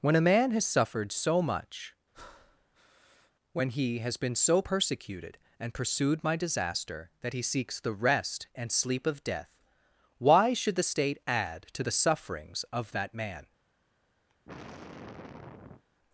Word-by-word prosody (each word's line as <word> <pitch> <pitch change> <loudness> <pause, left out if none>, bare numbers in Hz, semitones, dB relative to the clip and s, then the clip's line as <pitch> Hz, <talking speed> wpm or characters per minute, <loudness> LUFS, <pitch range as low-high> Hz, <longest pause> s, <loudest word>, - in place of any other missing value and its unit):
When 150 +3 +4
a 160 - +6
man 205 +10 +6
has 225 -3 +1
suffered 110 - +1
so 165 +8 +2
much, 145 - -5 1.6
when 130 0 -1
he 125 -2 -2
has 120 +1 -4
been 125 -3 -3
so 170 +10 +6
persecuted 140 - -2 0.2
and 115 0 -8
pursued 140 +5 0
my 160 +1 +1
disaster 85 - -3
that 120 +1 -6
he 125 - -4
seeks 130 0 -2
the 115 - -4
rest 100 - +1
and 120 -3 -8
sleep 130 +1 +1
of 150 -3 -2
death, - - -6 0.7
why 195 - +7
should 210 -3 -1
the 180 - +1
State 145 -3 0
add 100 -10 -2
to - - -4
the - - -2
sufferings - - 0
of 120 -3 -6
that 100 +2 -4
man? 110 -5 -8
130 Hz, 140 wpm, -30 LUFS, 115-165 Hz, 1.6 s, why